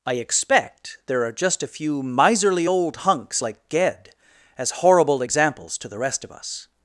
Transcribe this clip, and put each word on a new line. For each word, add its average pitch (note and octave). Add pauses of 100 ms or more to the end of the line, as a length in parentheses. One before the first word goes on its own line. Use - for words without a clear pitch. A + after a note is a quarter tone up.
I C3
expect -
there B2+
are A2+
just F3+
a D3
few D3+
miserly F3
old F3+
hunks C#3+
like A2+
Ged - (440)
as -
horrible D3
examples C3
to A#2+
the G2+
rest B2+
of -
us." - (160)